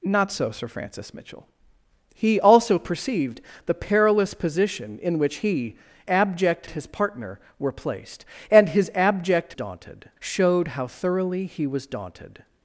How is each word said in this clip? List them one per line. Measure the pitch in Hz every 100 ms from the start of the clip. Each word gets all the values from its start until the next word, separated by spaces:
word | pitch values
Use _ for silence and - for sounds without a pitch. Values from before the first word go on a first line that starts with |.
Not | 196 202 196
so | - 117
Sir | - 117
Francis | - 98 - -
Mitchell. | - - - - _ _ _ _ _ _
He | _ 220 214
also | 202 233 226 180
perceived | - 170 - 220 131 117 - -
the | -
perilous | 170 - 208 214 208 190
position | - 170 151 202 - 107 107
in | 175 165
which | 143 -
he | 214 165 117 - - _ -
abject | 185 202 170 180 170 -
his | 156 -
partner | - 202 160 104 101 - _
were | 139
placed, | - 156 101 - - - - -
and | 214 208
his | 175 196
abject | 190 190 196 180 170 -
daunted | - 104 90 - - - _
showed | - - 185 180 165
how | 135 127
thoroughly | - 185 185 185 180
he | 190 - 143
was | 135
daunted. | - 110 92 - - - - _